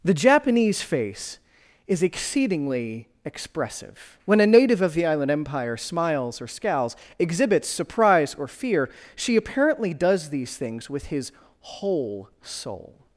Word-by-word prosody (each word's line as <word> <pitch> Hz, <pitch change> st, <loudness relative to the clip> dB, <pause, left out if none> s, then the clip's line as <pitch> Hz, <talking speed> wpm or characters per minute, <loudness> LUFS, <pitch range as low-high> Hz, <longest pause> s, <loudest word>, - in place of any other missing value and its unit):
The 190 Hz, +3 st, +4 dB
Japanese 245 Hz, -5 st, +4 dB
face 100 Hz, -2 st, -5 dB, 0.5 s
is 190 Hz, -3 st, -1 dB
exceedingly 140 Hz, -, -2 dB
expressive. -, -, -9 dB
When 210 Hz, +2 st, +5 dB
a 210 Hz, -, +7 dB
native 235 Hz, -1 st, +7 dB
of 185 Hz, -4 st, +2 dB
the 170 Hz, +1 st, 0 dB
Island 150 Hz, -3 st, 0 dB
Empire 140 Hz, -5 st, -2 dB
smiles 135 Hz, -1 st, -3 dB
or 120 Hz, -, -10 dB
scowls, 120 Hz, 0 st, -3 dB, 0.2 s
exhibits 170 Hz, +11 st, +1 dB
surprise 190 Hz, -, +3 dB
or 145 Hz, -, -8 dB
fear, 255 Hz, -, -2 dB, 0.3 s
she 240 Hz, -, -1 dB
apparently 250 Hz, -, +1 dB
does 175 Hz, -3 st, +1 dB
these 135 Hz, -4 st, -6 dB
things 115 Hz, 0 st, -9 dB
with 140 Hz, 0 st, -8 dB
his 135 Hz, -3 st, -6 dB, 0.3 s
whole 125 Hz, -, -5 dB
soul. -, -, -11 dB
165 Hz, 130 wpm, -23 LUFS, 130-210 Hz, 0.5 s, a